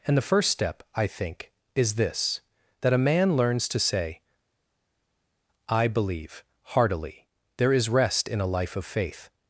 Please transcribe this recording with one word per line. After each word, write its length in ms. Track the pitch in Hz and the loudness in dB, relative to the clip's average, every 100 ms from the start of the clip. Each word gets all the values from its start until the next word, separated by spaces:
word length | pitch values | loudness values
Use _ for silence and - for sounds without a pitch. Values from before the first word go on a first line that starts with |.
| - | 2
And 100 | 143 | 0
the 100 | - | 4
first 220 | 196 - | 2 2
step, 320 | - 87 - - | -2 -4 -4 -10
I 120 | - 107 | -2 -2
think, 440 | - 87 80 - _ _ | -2 -8 -8 -18 _ _
is 200 | - 117 | -2 0
this: 460 | 107 95 - - - _ _ _ _ | 0 -2 -2 -4 -6 _ _ _ _
that 120 | 127 | 0
a 140 | 127 135 | 2 2
man 300 | 165 190 143 | 2 2 2
learns 300 | 120 120 - | 2 0 -2
to 120 | 117 | -2
say, 420 | - 101 82 82 _ _ _ _ _ _ _ _ _ _ _ _ _ _ - | -2 -2 -4 -10 _ _ _ _ _ _ _ _ _ _ _ _ _ _ -2
''I 240 | 113 117 | 0 2
believe, 520 | 110 101 85 78 - _ _ - | 0 -2 -4 -8 -18 _ _ -2
heartily, 520 | 127 113 87 78 - _ _ _ - | 2 2 0 -6 -12 _ _ _ 0
there 160 | 123 | 2
is 160 | 135 110 | 2 2
rest 400 | 127 113 - - | 2 2 0 -2
in 120 | 110 | -2
a 120 | 95 | 0
life 240 | 92 92 98 | -2 -2 -6
of 80 | |
faith." 460 | - 110 85 - - _ | -4 -4 -4 -8 -20 _